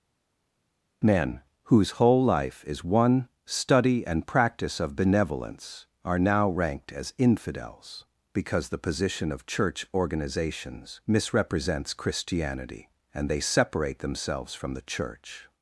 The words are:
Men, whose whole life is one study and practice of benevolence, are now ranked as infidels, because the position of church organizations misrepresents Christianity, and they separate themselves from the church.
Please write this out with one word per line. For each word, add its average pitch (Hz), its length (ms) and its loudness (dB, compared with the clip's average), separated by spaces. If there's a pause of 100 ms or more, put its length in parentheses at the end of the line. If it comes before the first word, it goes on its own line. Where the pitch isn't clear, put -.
(1040)
Men, 78 360 2 (240)
whose 107 260 6
whole 123 320 6
life 76 420 0
is 73 200 -8
one 120 420 4 (180)
study 127 640 2
and 82 180 0
practice 117 540 0
of 71 160 -4
benevolence, 87 880 0 (200)
are 90 140 0
now 101 300 4
ranked 82 440 -2
as 69 260 -8
infidels, 85 880 0 (280)
because 90 360 -2
the 78 100 -6
position 90 540 -2
of 69 140 -10
church - 460 -2
organizations 76 1120 -4
misrepresents 90 880 0
Christianity, 67 960 -6 (240)
and 73 160 -4
they 73 120 0
separate 76 580 0
themselves 71 560 -6
from 65 200 -8
the 65 60 -10
church. - 680 -10 (120)